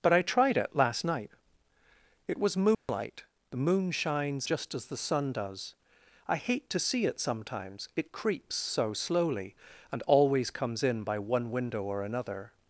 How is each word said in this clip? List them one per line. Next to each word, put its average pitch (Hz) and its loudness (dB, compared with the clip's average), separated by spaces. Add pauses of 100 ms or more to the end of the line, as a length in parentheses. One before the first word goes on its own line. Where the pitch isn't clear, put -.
But 170 6
I 175 6
tried 247 4
it 104 0
last 127 2
night. 151 -2 (960)
It - -4
was 202 0
moonlight. 185 0 (280)
The 131 -6
moon 180 2
shines 143 -2
just - -4
as 123 -6
the 131 -8
sun 143 0
does. 98 -6 (540)
I 165 2
hate - -4
to 180 -2
see 240 0
it 127 -2
sometimes, 104 -6
it - -4
creeps - -4
so 110 -2
slowly, 143 -2 (380)
and 123 -4
always 139 6
comes 117 -4
in 117 0
by 107 -2
one 117 0
window 117 -2
or 101 -2
another. 104 -6 (200)